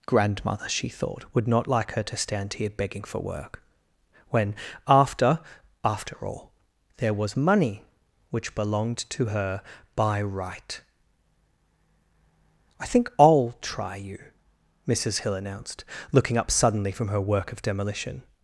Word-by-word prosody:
Grandmother 100 -2 +1
(she - - -1
thought) - - -7
would 120 -2 +1
not 115 0 +3
like 115 -5 0
her 110 - -1
to - - -8
stand 100 -1 -3
here 105 - -3
begging 100 -2 -6
for - - -6
work, - - -9 0.7
when, 105 -2 +1 0.3
after 140 +3 +6 0.4
after - - -2
all, - - -10 0.5
there 110 -1 +1
was 105 0 -3
money, 135 - +3 0.5
which 115 -1 -5
belonged 105 +2 -1
to 130 - -1
her 100 -2 -3 0.3
by 105 -1 +1
right....' 95 -2 -7 2.0
I - - -6
think 245 -1 +3
I'll 140 -6 +9
try 95 +2 -6
you," 100 0 -12 0.7
Missus - - +1
Hill 100 - -2
announced, 100 +1 -8 0.3
looking 120 - +5
up 115 - 0
suddenly 105 -5 +3
from 105 +1 -4
her 100 -1 0
work 100 +1 0
of 120 - -11
demolition. 100 -1 -4
105 Hz, 135 wpm, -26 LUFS, 100-120 Hz, 2.0 s, I'll